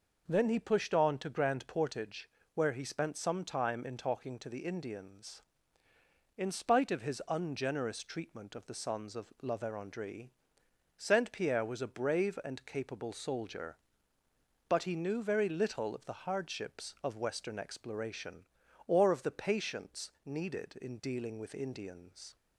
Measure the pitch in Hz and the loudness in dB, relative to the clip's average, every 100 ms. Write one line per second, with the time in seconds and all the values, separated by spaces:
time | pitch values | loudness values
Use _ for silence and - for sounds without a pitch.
0 | _ _ - 170 233 226 - 214 - 170 | _ _ 2 4 6 2 4 2 6 6
1 | 156 139 156 135 139 135 - 165 151 123 | 6 4 -2 2 2 2 -2 0 2 0
2 | 107 - - _ _ - 156 123 135 - | -6 -8 -14 _ _ 2 2 2 -4 0
3 | 156 147 175 185 180 139 120 117 127 123 | 0 2 0 0 -2 2 2 2 -4 -2
4 | 135 120 135 120 131 123 160 180 135 101 | 0 0 -2 -8 -8 -6 -4 -4 -4 -6
5 | 95 98 - - _ _ _ _ _ _ | -10 -16 -16 -16 _ _ _ _ _ _
6 | _ _ _ - 190 - - 240 277 156 | _ _ _ -4 -4 -2 6 6 6 0
7 | 127 127 - 160 175 131 131 147 120 104 | 0 -4 -2 0 0 0 0 2 0 -2
8 | - 170 165 117 104 117 - - - 110 | -6 -6 -6 -10 -12 -12 -10 -6 -2 -2
9 | 107 113 101 - 131 113 113 107 101 113 | -2 -8 -10 -8 -2 0 -2 -4 -6 -6
10 | 101 101 127 _ _ _ _ _ _ _ | -6 -8 -14 _ _ _ _ _ _ _
11 | - 214 240 - 170 120 113 120 123 - | 6 6 6 0 4 4 2 -2 -4 0
12 | 131 165 196 185 139 131 - 139 131 113 | 4 4 2 -2 -6 -8 -4 -4 -4 -6
13 | 117 - - 131 107 104 82 - _ _ | -6 -4 -2 -2 -2 -6 -8 -10 _ _
14 | _ _ _ _ _ _ _ 170 185 165 | _ _ _ _ _ _ _ 2 4 -2
15 | 175 226 208 208 202 160 214 - 110 113 | 0 0 2 2 2 2 0 2 -2 -4
16 | - 117 - 190 175 - 110 - - - | -8 -8 -4 -4 -4 -6 -6 -8 -12 -4
17 | 139 107 113 - - 107 98 - 120 107 | -4 -2 -2 -2 -6 -6 -8 -10 -6 -4
18 | 113 - - 85 _ _ _ - - 175 | -4 -6 -10 -12 _ _ _ -18 4 8
19 | 196 165 147 - - 214 - 104 95 - | 8 6 0 -2 0 0 0 -6 -10 -12
20 | - _ - 147 180 135 - - 127 120 | -12 _ -8 -6 -4 -6 -8 -10 -8 -6
21 | 135 123 117 110 107 - 135 120 98 90 | -4 -2 -4 -6 -8 -4 -4 -4 -8 -10
22 | 87 - - - _ | -18 -18 -18 -18 _